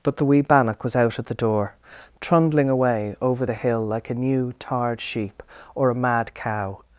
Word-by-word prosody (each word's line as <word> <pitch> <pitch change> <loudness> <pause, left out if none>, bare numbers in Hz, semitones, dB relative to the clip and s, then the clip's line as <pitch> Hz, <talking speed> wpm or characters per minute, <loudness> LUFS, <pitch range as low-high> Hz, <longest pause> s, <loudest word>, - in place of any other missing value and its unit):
But 140 -1 -1
the 150 - +1
wee 140 +1 +6
bannock 135 -7 +3
was 125 -1 -2
out 120 0 +2
at 125 - -7
the 120 - -6
door, 110 -3 -1 0.4
trundling 155 -5 +3
away 120 -6 +1
over 130 0 0
the 125 -1 -2
hill 115 0 -1
like 110 +2 -5
a 125 - -3
new 130 0 -1
tarred 120 -3 -2
sheep 105 -3 -4 0.3
or 130 -2 +3
a 120 - -1
mad 120 -2 0
cow 105 -4 -6
125 Hz, 200 wpm, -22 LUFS, 110-130 Hz, 0.4 s, wee